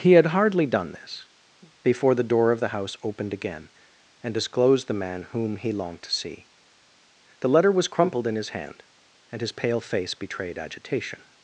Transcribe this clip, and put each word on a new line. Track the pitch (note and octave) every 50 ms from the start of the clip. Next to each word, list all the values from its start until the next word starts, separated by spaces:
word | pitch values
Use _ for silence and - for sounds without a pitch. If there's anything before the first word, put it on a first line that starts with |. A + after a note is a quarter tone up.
He | - F3+ F3+
had | E3+ D#3+ E3 E3
hardly | F#3+ G#3 A3 F#3+ F3+ D#3+
done | B2+ A2+ G2+ F2 D2+ F2
this, | - - - - - - _ _ _ _ _ _ _ - - _ _ _
before | B2 A#2+ - - C3 B2+
the | A#2+ A#2+
door | A2 A#2+ A#2 A2+ A2+
of | A#2+ A2+
the | A#2+ A2
house | A2+ G#2 G2 F#2+ - - -
opened | A2 G2+ - G#2+ G2+ G2+
again, | F#2+ - G2+ E2 D#2 D#2 - _ _ _ _ _ _ _ _ _ _ -
and | A#2+ G#2
disclosed | A2 G#2 - - B2+ B2 C3 C#3 B2+ -
the | - A2 G2+
man | F#2+ F#2 F#2 F2+ F2 - -
whom | A#2 A2+ G#2+ G#2+
he | G2 - A2+ G#2
longed | G2+ F#2 F2 E2+ D#2+ -
to | - -
see. | - - E2+ D#2 - - _ _ _ _ _ _ _ _ _ _ _ _ _ _ _ _ _ _ _
The | - B2+
letter | C3+ D#3+ F3 G3+
was | G3 F#3 E3+
crumpled | - - - E3+ F#3 - A#2+ A2+
in | A#2 A2
his | G#2+ G#2 -
hand, | - G2 D#2 C#2 - - _ _ _ _ _ _ _ _ _ _
and | - A2+
his | A#2 G#2+
pale | - - - A#2+ A#2 A#2
face | - - - G2+ F2+ F2+ -
betrayed | _ G2+ F#2+ - - G2 F2+ D#2+
agitation. | E2+ D#2+ D2+ - - - - C#3+ A#2+ - - - - - _ _ _